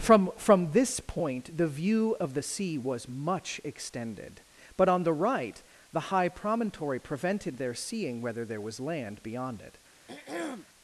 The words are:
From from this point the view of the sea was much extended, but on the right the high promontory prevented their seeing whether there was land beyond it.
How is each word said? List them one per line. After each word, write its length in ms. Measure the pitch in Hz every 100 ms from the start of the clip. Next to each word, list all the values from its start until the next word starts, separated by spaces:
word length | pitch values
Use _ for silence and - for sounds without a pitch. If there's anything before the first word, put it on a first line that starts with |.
From 300 | - 220 180
from 360 | - - 190 170
this 280 | 180 262 -
point 560 | - 180 160 127 -
the 120 | 165 165
view 500 | 139 180 220 220 214
of 140 | 165
the 80 | 131
sea 340 | - - 190
was 320 | 151 123 120 123
much 540 | 127 151 185 - -
extended, 800 | 151 - - 127 117 101 - - - - -
but 140 | - 185
on 140 | 180
the 100 | 170
right 480 | 151 208 247 117 - - - -
the 180 | 160 -
high 220 | 190 180
promontory 720 | 175 208 226 220 - 147 123
prevented 580 | - 143 180 202 180 127
their 160 | 127
seeing 480 | 117 - 226 160 117
whether 240 | 120 113 113
there 160 | 107
was 180 | 104 113
land 420 | 135 165 110 104
beyond 380 | 113 120 131 107
it. 180 | 80 - - - - 277 269 320 320 240 - -